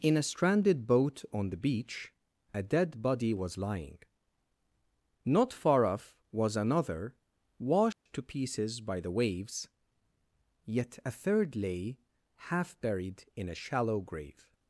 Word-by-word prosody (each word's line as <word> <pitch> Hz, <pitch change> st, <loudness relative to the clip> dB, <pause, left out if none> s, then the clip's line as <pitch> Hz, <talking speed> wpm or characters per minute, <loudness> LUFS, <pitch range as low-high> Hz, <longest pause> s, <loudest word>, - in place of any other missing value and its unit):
In 155 Hz, 0 st, +6 dB
a 150 Hz, -, +3 dB
stranded 175 Hz, -, +4 dB
boat 130 Hz, +3 st, +4 dB
on 100 Hz, -2 st, -1 dB
the 95 Hz, -, -6 dB
beach 125 Hz, +1 st, -3 dB, 0.4 s
a 100 Hz, -, -2 dB
dead 155 Hz, -, +1 dB
body 120 Hz, -4 st, +2 dB
was 95 Hz, -3 st, -5 dB
lying; 95 Hz, -8 st, -5 dB, 1.3 s
not -, -, +5 dB
far -, -, +5 dB
off -, -, -3 dB
was 110 Hz, 0 st, 0 dB
another 110 Hz, -, 0 dB, 0.4 s
washed 195 Hz, -, +2 dB
to 140 Hz, -, -5 dB
pieces 125 Hz, -4 st, -3 dB
by 95 Hz, -4 st, -4 dB
the 90 Hz, -, -6 dB
waves; 105 Hz, -1 st, -1 dB, 1.0 s
yet 120 Hz, +2 st, -3 dB
a 130 Hz, -, -2 dB
third 195 Hz, -, +1 dB
lay 100 Hz, +5 st, -4 dB, 0.4 s
half 175 Hz, +1 st, -3 dB
buried 95 Hz, -4 st, -3 dB
in 95 Hz, -, -5 dB
a 85 Hz, -, -8 dB
shallow 115 Hz, 0 st, 0 dB
grave. 80 Hz, -5 st, -12 dB
115 Hz, 135 wpm, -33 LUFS, 100-140 Hz, 1.3 s, In